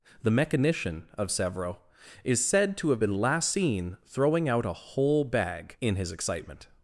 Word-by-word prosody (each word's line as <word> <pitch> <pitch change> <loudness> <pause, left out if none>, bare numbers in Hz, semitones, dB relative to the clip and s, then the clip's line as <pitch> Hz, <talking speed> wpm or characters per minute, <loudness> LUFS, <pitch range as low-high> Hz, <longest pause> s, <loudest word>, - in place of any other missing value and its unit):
The 110 - +2
mechanician 130 - +1
of 105 -1 -4
Severo 90 -2 -2 0.5
is 125 -1 +3
said 195 +4 +3
to 155 -5 +1
have 120 - +1
been 100 -2 0
last 165 +8 +3
seen 105 - -1
throwing 150 +3 +2
out 120 -1 +1
a - - -3
whole 145 +2 +1
bag 95 - -3
in 110 -6 0
his 95 -3 -4
excitement. - - -6
120 Hz, 165 wpm, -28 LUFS, 95-150 Hz, 0.5 s, is